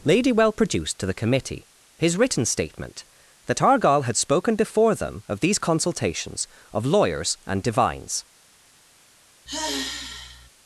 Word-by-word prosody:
Ladywell 225 -3 +4
produced 85 - -1
to - - -6
the 95 - -2
Committee 120 +6 -2 0.3
his 170 +2 +2
written 255 +3 +2
statement - - -4 0.4
that - - -2
Argyll 145 - +5
had 120 -3 -2
spoken 180 - +2
before 220 0 +3
them 100 - -8
of 105 -1 -5
these 185 +5 +3
consultations 165 - -2 0.3
of - - -2
lawyers - - +2
and 95 0 -3
divines. 70 -6 -1
165 Hz, 120 wpm, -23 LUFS, -, 0.4 s, Argyll